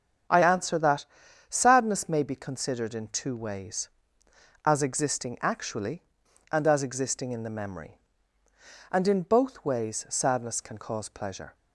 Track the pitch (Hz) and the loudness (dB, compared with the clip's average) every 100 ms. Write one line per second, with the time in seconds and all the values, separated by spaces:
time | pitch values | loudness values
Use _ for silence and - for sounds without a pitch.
0 | _ _ _ 175 170 185 - 170 151 143 | _ _ _ 6 6 4 0 0 2 2
1 | - _ - - _ - 247 262 226 196 | -4 _ -20 -20 _ 2 6 6 4 -4
2 | - 156 143 131 - 131 - 120 113 113 | 0 0 0 -4 -8 -6 -4 -4 -4 -6
3 | 110 - 139 117 110 98 95 - - _ | -8 -6 -6 -6 -6 -8 -8 -10 -10 _
4 | _ _ _ _ _ _ 151 147 139 127 | _ _ _ _ _ _ 2 4 2 0
5 | 147 - 123 120 165 233 - 120 101 165 | -2 -2 -6 -2 -4 -2 -8 -4 -4 -6
6 | _ _ _ _ _ 156 151 147 135 127 | _ _ _ _ _ 2 4 4 2 -4
7 | 131 - 127 117 113 107 101 90 76 _ | -4 -4 -6 -6 -6 -6 -6 -8 -12 _
8 | _ _ _ _ _ _ - - - 185 | _ _ _ _ _ _ -20 -20 -4 0
9 | 185 196 170 226 262 - 151 123 110 107 | 2 0 4 2 2 -4 -4 -2 -2 -6
10 | - - 139 127 117 - - 110 - 113 | -6 -2 0 0 -2 -8 -10 -14 -6 -6
11 | 104 - 101 95 80 _ _ | -8 -10 -10 -8 -16 _ _